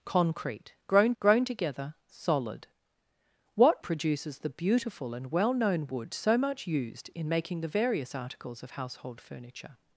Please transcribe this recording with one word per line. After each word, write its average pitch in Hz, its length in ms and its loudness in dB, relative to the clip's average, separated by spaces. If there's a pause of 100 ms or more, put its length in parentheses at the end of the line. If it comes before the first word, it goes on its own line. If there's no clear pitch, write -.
Concrete, 160 680 -2 (140)
grown 208 320 6
grown 220 240 6
together, 156 500 -4 (140)
solid. 127 600 -2 (880)
What 254 300 6
Produces 151 640 -4
the 147 100 -4
beautiful 180 640 -2
and 127 200 -8
well 202 200 2
known 196 360 0
wood 123 260 -6
so 226 240 2
much 277 300 -4
used 139 480 -2
in 160 120 -4
making 165 340 -2
the 160 60 -4
various 202 460 -2
articles 123 480 -10
of 127 100 -14
household 127 480 -8
furniture? 123 580 -16 (200)